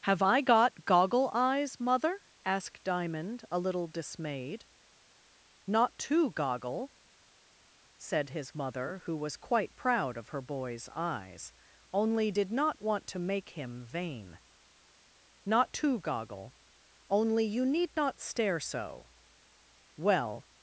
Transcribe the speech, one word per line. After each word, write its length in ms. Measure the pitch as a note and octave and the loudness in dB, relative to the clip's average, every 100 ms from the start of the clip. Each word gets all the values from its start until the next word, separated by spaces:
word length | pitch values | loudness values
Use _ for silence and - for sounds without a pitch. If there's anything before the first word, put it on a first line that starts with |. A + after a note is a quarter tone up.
"Have 180 | - F#3+ | 2 4
I 180 | F#3+ B3 | 6 4
got 440 | C4 A3+ A#3+ - | 6 6 6 2
goggle 440 | - F3+ F#3 A#3+ C4+ | 6 6 8 4 2
eyes, 480 | A3 B3+ C#4 C#4+ - | 2 2 2 -2 -2
mother?" 420 | B3 B3+ D#4 G4 - _ | 0 2 2 -2 -10 _
asked 400 | F#3+ F#3+ - - | -2 -2 -4 -8
Diamond, 640 | F#3 F3+ F3 D#3+ F3+ A#3+ - | -2 0 0 -4 -6 -8 -4
a 80 | F3+ | -2
little 260 | F#3 F3+ | 0 -2
dismayed. 800 | E3+ E3+ - - D#3 C#3 B2+ G#3 - _ _ _ _ _ _ _ _ _ - | -4 -6 -8 -8 -6 -6 -8 -10 -14 _ _ _ _ _ _ _ _ _ 0
"Not 300 | A3 A#3+ - | 2 2 0
too 340 | - D#4 D4 | 0 2 4
goggle," 600 | D#3 C#3 B2 B2 D3+ C4+ _ _ _ _ _ _ _ _ _ _ _ | 0 -2 -2 -4 -6 -8 _ _ _ _ _ _ _ _ _ _ _
said 340 | - D#3+ C#3 | -4 -4 -2
his 220 | D3 C3+ | -6 -8
mother, 480 | D3+ C3+ B2+ C3+ F#3 | -6 -6 -4 -6 -8
who 100 | - | -6
was 220 | D#3 D3+ - | -4 -6 -8
quite 400 | - A#3 F3 - | 0 0 0 -4
proud 400 | B3+ A#3+ C#3 A#2 | 0 0 0 -4
of 140 | A2+ | -8
her 100 | C#3+ | -8
boy's 480 | B2+ C#3 B2+ A#2 - | -6 -4 -4 -6 -10
eyes, 600 | - E3+ B2 F#2+ F2 - - - - _ | -6 -4 -4 -8 -14 -16 -18 -20 -20 _
only 400 | F#3+ A3 A3+ A3 | 0 2 2 2
did 200 | G3 F#3+ | 0 0
not 300 | A#3 D4+ - | 0 0 -2
want 260 | G#3+ G#3 - | -2 -2 -4
to 100 | F#3 | -4
make 320 | F3 G3 - | -2 -2 -6
him 340 | E3 B2+ A#2+ | -10 -8 -10
vain. 540 | A#2+ D#3+ F3 B2+ F#2+ D#2+ _ _ _ _ _ _ _ _ _ _ | -8 -6 -6 -8 -12 -18 _ _ _ _ _ _ _ _ _ _
"Not 300 | G3 A3 A3+ | 2 2 2
too 260 | - D4+ A#3+ | 0 0 0
goggle; 540 | D#3+ B2 A2+ G2 G#2 - _ _ _ _ _ | -2 -4 -4 -10 -12 -16 _ _ _ _ _
only 340 | G3+ A3+ A3 | 2 2 2
you 220 | A3 A3 C4 | 0 0 0
need 280 | D#4 F4 | 0 0
not 240 | - C#4+ - | 0 -2 -4
stare 420 | - - G#3+ E3 | -6 -2 0 0
so." 500 | - B2+ F#2+ B1+ A1+ _ _ _ _ _ _ _ _ - | -4 -6 -6 -10 -16 _ _ _ _ _ _ _ _ -2
"Well 500 | F3+ F3 A#2 A2 - _ | 2 4 2 -6 -12 _